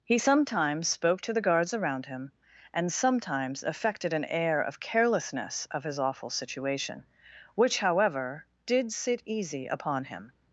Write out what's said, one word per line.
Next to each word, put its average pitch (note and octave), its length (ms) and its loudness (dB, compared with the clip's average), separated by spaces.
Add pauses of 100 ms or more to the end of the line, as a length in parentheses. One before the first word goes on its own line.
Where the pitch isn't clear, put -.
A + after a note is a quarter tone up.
He A#3+ 140 2
sometimes G#3 720 2
spoke F3 360 2
to A3+ 100 -4
the A3 80 2
guards F3 340 2
around C#3+ 320 -2
him, C3+ 240 -10 (420)
and E3+ 200 0
sometimes E3+ 720 0
affected F3+ 480 -2
an D#3 140 0
air E3 360 2
of - 160 -4
carelessness G#3 920 0
of C#3+ 100 -4
his C#3+ 160 -6
awful C3+ 320 -2
situation, C3+ 760 -6 (520)
which, B3 240 4
however, D#3+ 680 2 (180)
did A#3+ 280 2
sit A#3+ 320 -2
easy D#3 420 -4
upon - 380 -2
him. G#2 260 -12 (220)